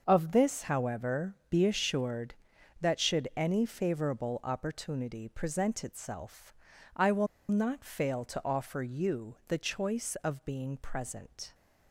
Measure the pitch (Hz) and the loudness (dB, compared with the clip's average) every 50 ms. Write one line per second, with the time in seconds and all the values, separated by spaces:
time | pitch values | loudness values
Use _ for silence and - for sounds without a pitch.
0 | _ - 190 175 160 160 175 233 269 277 - - - - 151 135 123 120 120 113 | _ 6 6 6 6 6 6 6 6 6 2 -4 -2 0 0 2 2 0 -2 -2
1 | 123 123 127 139 170 190 196 _ _ _ - 170 180 208 208 - - - - 139 | -2 -2 0 0 -2 -4 -8 _ _ _ 4 4 6 4 4 2 0 0 0 0
2 | 127 123 120 117 120 123 - - - _ _ - - - _ - 165 170 160 - | 0 0 -2 -4 -6 -8 -10 -20 -20 _ _ -20 -20 -20 _ 0 0 0 2 2
3 | - - 180 156 135 160 - - 160 170 185 208 233 220 - - 190 175 170 151 | 2 2 2 2 0 -2 -2 0 0 2 4 2 2 0 0 0 0 0 2 2
4 | 156 147 135 113 123 120 123 113 - 131 127 - - 156 156 - - - 151 135 | 2 0 0 0 -2 -2 -2 -2 -2 -4 -4 -2 -4 -6 -6 -6 -6 -4 -4 -4
5 | 123 120 117 110 110 113 _ - - 160 151 180 190 214 226 - - 120 - - | -4 -4 -6 -8 -10 -10 _ -4 -4 -2 0 2 0 0 0 -2 -8 -10 -10 -12
6 | - - 107 - - - - - - - - - - - - - - - - - | -10 -10 -8 -8 -10 -14 -16 -20 -20 -20 -20 -20 -20 -20 -20 -20 -20 -12 0 2
7 | 185 202 202 202 208 208 _ _ _ - 208 208 214 240 277 285 - - - - | 4 4 4 4 2 0 _ _ _ 0 2 2 2 0 -2 -4 -10 -14 -2 0
8 | 151 139 131 123 120 - - 135 - 139 135 135 131 - - 143 127 123 127 139 | 0 0 0 -2 -4 -4 -6 -4 0 0 0 0 -2 -2 -4 -4 -4 -2 -2 0
9 | 180 196 156 117 113 107 117 _ _ - 170 160 - - - - 196 196 220 233 | 0 0 0 -2 -6 -10 -14 _ _ -4 -4 -2 -2 -4 -4 -2 -2 -2 -2 -2
10 | - - - - - 160 139 139 _ - 135 135 131 135 139 - - - - 139 | -4 -6 -8 -4 -4 -4 -4 -4 _ -6 -4 -4 -4 -4 -6 -6 -4 -4 -2 -2
11 | 127 - - - - - - - - - - _ _ _ _ _ _ _ | -4 -6 -8 -12 -12 -16 -14 -14 -14 -14 -14 _ _ _ _ _ _ _